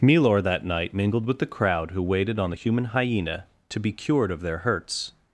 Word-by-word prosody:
Milor 130 -7 +7
that 90 -2 0
night 85 0 -2
mingled 105 +3 +1
with 130 +1 -1
the - - +1
crowd 85 -7 0
who 95 0 -3
waited 95 +4 0
on 90 -2 -1
the - - -4
human 115 +6 -1
hyena 105 -9 0 0.2
to - - -5
be 105 -1 -1
cured 140 -3 +1
of 90 -3 -5
their 85 -2 -4
hurts. - - -2
100 Hz, 215 wpm, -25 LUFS, 90-120 Hz, 0.2 s, Milor